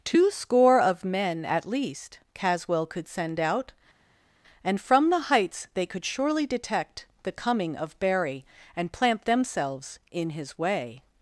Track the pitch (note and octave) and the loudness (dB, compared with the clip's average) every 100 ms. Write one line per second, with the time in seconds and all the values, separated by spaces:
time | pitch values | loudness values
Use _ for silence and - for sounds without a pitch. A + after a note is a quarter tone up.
0 | - E4 G4 - - B3 B3+ B3+ F#3+ F3 | 2 4 4 2 0 6 8 8 4 0
1 | F#3+ F#3 G3 E3 D#3+ E3 E3+ C4 A#3 C#3 | -4 -2 -2 -4 -2 -2 -2 -4 -4 -8
2 | - - _ - F#3+ F3 - E3 D#3+ F3+ | -16 -20 _ -4 0 0 0 -2 -2 -8
3 | D#3 - E3 E3 D#3+ G#3+ C4 _ _ _ | -8 -6 -4 -2 0 -2 -6 _ _ _
4 | _ _ _ _ _ _ F3 G3 - C4 | _ _ _ _ _ _ -2 -2 4 4
5 | D#4+ F4 C#4 C#4 F3+ - - - A3 F#3 | 6 2 2 2 2 -8 -8 -6 -4 -6
6 | - - C#4+ D#4 D4 B3 - G3+ D3+ - | -6 -2 0 0 -2 -4 -2 -4 -4 -12
7 | - _ - - A#3+ A#3 E3+ D3 D#3 - | -20 _ -10 -4 -2 0 0 -4 -8 -2
8 | F#3+ F#3+ D#3+ C3+ - - - - F3 - | 0 0 -2 -6 -14 -20 -12 -6 -6 0
9 | B3 A3 - A#3+ B3+ - C#3 C3+ - - | 0 0 0 0 0 -2 -4 -6 -12 -18
10 | _ F3 E3 D#3 C3+ - E3+ G3 A#2+ B2 | _ -6 -4 -6 -10 -4 -2 -2 -6 -14
11 | _ _ | _ _